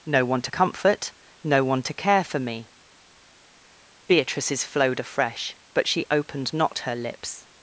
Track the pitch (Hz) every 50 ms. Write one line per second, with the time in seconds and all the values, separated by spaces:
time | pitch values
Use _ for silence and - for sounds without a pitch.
0 | _ 160 147 131 127 123 131 127 123 - - - 185 180 - - - 190 208 -
1 | - - - - - - - - - 156 143 135 135 131 135 131 123 - - -
2 | - 202 202 196 180 - - 143 127 120 113 113 113 - _ _ _ _ _ _
3 | _ _ _ _ _ _ _ _ _ _ _ _ _ _ - - - - _ -
4 | - - 185 160 131 - - 156 - - 139 131 - - - 147 135 131 127 127
5 | 120 - - - 131 117 113 - - - - - _ _ _ - - - - 170
6 | - - 151 151 147 - - 139 131 - - 156 160 - - - - 127 120 120
7 | 120 120 - - - - - - - _ _ _